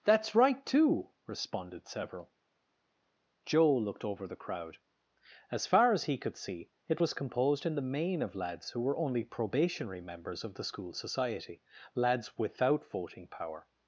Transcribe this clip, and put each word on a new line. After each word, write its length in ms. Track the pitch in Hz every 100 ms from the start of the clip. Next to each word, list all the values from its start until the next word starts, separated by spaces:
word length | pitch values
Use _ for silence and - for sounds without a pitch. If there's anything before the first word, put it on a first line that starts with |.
"That's 300 | - 214 -
right, 320 | 214 262 269
too," 440 | - 285 311 120 - _ -
responded 600 | 104 - 101 90 90 -
several. 440 | 110 90 90 85 _ _ _ _ _ _ _ _ _ _ _
Joe 260 | - 156 160 131
looked 260 | 104 95
over 220 | 107 98
the 100 | 92
crowd. 440 | 87 - 92 82 - _ _ _ _ - - _
As 160 | 123 -
far 260 | 190 247
as 120 | 202
he 120 | - 131
could 180 | -
see 360 | - - 87 - _ -
it 160 | 156
was 120 | 165
composed 540 | - 135 123 135 143 170
in 80 |
the 60 | 151
main 420 | 131 139 175 180
of 140 | 110 98
lads 340 | 87 85 -
who 100 | 120
were 160 | 127 143
only 280 | 147 123
probationary 760 | 110 - 107 127 175 - 110 92
members 440 | 87 85 87 87
of 100 | 107
the 100 | 98
school 280 | 98 - 90
society 680 | - 107 - 123 101 - 85 _ - - 123
lads 420 | 123 123 113 -
without 500 | 107 - 131 151 -
voting 380 | 98 87 - 87
power. 400 | - 82 78 _ _